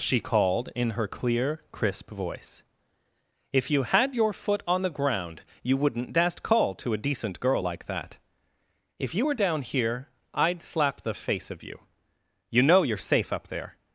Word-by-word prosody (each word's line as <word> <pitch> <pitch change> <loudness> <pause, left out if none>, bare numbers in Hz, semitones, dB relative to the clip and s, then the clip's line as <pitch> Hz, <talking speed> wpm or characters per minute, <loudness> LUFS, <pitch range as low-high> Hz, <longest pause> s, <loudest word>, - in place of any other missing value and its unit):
she - - +3
called, 95 +7 +1
in 120 -2 0
her 110 -1 -2
clear, 125 +8 -1
crisp 100 -4 -2
voice. 95 -4 -8 0.9
"If 135 -2 +2
you 145 -3 +3
had 255 - +3
your 220 -2 +3
foot 205 +2 -2
on 180 +1 +2
the 185 - +1
ground 120 - -2 0.2
you 130 +2 +2
wouldn't 125 -4 -1
dast 170 +1 +2
call 225 - +3
to 120 - -3
a - - +1
decent 110 -6 -3
girl 130 +1 +2
like 90 -2 -5
that. - - -6 0.8
If - - -4
you 230 +10 +2
were 295 -1 +2
down 180 - +1
here 125 +1 -1 0.3
I'd 175 +1 +2
slap 145 -4 0
the - - -3
face - - -3
of - - -10
you. - - -11 0.7
You 120 +2 +6
know 175 +7 +8
you're 115 - 0
safe 85 - +1
up - - -4
there." - - -7
135 Hz, 180 wpm, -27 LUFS, 115-170 Hz, 0.9 s, know